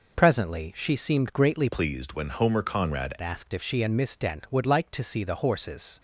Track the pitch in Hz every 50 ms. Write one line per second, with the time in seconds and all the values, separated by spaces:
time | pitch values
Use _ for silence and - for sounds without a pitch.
0 | _ _ _ - 175 170 143 123 98 82 85 82 78 80 - - - - 147 131
1 | - - 151 139 131 - _ - 139 147 156 160 147 120 - - 85 78 69 64
2 | 64 - - 76 73 73 - - 117 113 113 110 104 - - 104 92 80 71 67
3 | 67 69 - - 85 85 85 - - _ 101 90 - - - 123 110 110 110 117
4 | 139 - - _ - 90 78 76 - - 131 131 120 131 143 156 170 _ - -
5 | 117 - - 113 101 90 85 - - 87 80 - - - 73 - - - - -